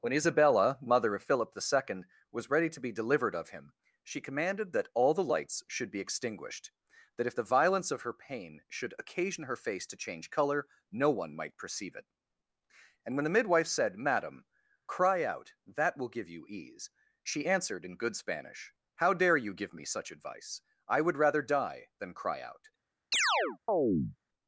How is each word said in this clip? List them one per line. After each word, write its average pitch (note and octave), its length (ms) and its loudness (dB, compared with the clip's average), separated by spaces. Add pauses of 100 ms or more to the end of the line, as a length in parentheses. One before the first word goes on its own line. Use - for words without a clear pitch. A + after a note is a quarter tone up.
When A#2+ 120 0
Isabella, C#3 680 6
mother A#2+ 320 4
of G2+ 80 -4
Philip A#2+ 300 0
the - 100 -10
Second., G#2 460 -2 (240)
was A#2 180 -6
ready D#3+ 200 2
to D#3+ 100 -10
be A#2+ 120 -4
delivered A2+ 440 2
of E2 160 -4
him, D2 220 -16 (300)
she - 160 -10
commanded F3+ 540 -4
that A2 220 0
all B2+ 200 6
the F3+ 120 2
lights E2 420 -2
should G#2+ 240 -6
be G2+ 80 -4
extinguished: F#2+ 720 -8 (460)
that A#2+ 100 -2
if A#2+ 80 -4
the A#2+ 80 -2
violence D#3 480 2
of C3+ 120 -4
her A#2+ 100 -6
pain E2 560 -14
should - 280 -8
occasion F3 460 -6
her B2 140 -4
face G2 300 -6
to - 100 -16
change E2 340 -10
colour, C#3+ 380 0 (200)
no C3+ 220 2
one E2 240 -4
might D#2 240 -10
perceive - 380 -10
it. - 100 -14 (1000)
And B2 100 -4
when C#3+ 80 0
the D#3+ 120 0
midwife F3 300 4
said, G#2 320 0
"Madam, F#2 480 -2 (400)
cry F#3 380 2
out, E2 320 -6 (100)
that D#3 320 -2
will B2 120 -4
give G#2 180 -6
you E2+ 200 -12
ease," D#2+ 440 -14 (320)
she D3 240 -4
answered D#3+ 400 0
in F2+ 100 -12
good A#2 220 -2
Spanish, - 580 -8 (220)
"How F3+ 160 2
dare F3 240 4
you G#2+ 160 -4
give F#2+ 200 -8
me D2+ 120 -16
such - 260 -6
advice? - 500 -12 (280)
I B2 120 2
would D#3+ 160 0
rather D3 240 4
die A#2+ 580 -2
than F#2 160 -10
cry D2+ 260 -4
out." - 280 -16 (1800)